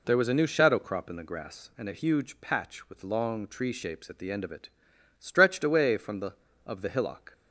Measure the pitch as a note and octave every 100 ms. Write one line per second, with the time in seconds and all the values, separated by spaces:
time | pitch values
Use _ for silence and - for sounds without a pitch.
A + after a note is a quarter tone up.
0 | - A#2+ A#2+ C3+ D#3+ - D#3 A2+ - F#2
1 | - F2 D#2+ E2+ D2+ - - - G#2 -
2 | D#3+ D3+ B2+ - - A2 - - - -
3 | F#2+ A2 A#2 A2+ G2+ - B2+ A#2 F2+ D#2+
4 | - F2 F#2 G2+ F2+ - - _ _ _
5 | _ _ - - F#3 - D3+ D#3+ C#3 A2
6 | - G2+ F#2+ - _ _ - G2 G2 C3
7 | D#2+ - - _ _